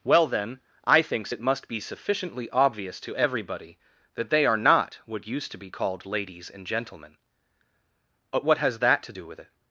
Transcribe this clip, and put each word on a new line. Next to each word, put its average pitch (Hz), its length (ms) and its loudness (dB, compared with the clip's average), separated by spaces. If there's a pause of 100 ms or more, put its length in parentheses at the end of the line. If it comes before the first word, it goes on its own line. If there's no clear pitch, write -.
Well 156 240 6
then, 120 320 -2 (260)
I 151 160 8
thinks 117 320 -2
it 113 100 -4
must 131 260 0
be 113 140 -6
sufficiently 123 680 -4
obvious 110 500 2
to 113 160 -8
everybody 95 640 -4 (360)
that 117 160 -4
they 151 140 4
are 113 120 4
not 123 480 0
what 107 220 -8
used 135 240 -6
to - 60 -12
be 95 140 -14
called 95 340 -4
ladies 95 440 -6
and 95 160 -14
gentlemen. 92 520 -6 (1120)
But 135 140 0
what 147 140 4
has 127 200 0
that 123 240 4
to 113 100 -14
do 95 160 -12
with 82 120 -12
it? 80 100 -16 (220)